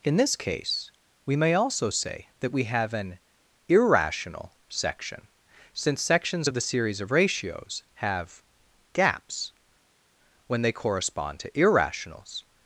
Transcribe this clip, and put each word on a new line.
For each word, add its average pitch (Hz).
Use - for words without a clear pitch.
In 147
this 269
case, -
we 139
may 156
also 190
say -
that 127
we 135
have 117
an" 98
irrational 143
section," -
since 143
sections 170
of 139
the -
series 110
of 101
ratios -
have" 95
gaps" -
when 120
they 117
correspond 85
to -
irrationals. 107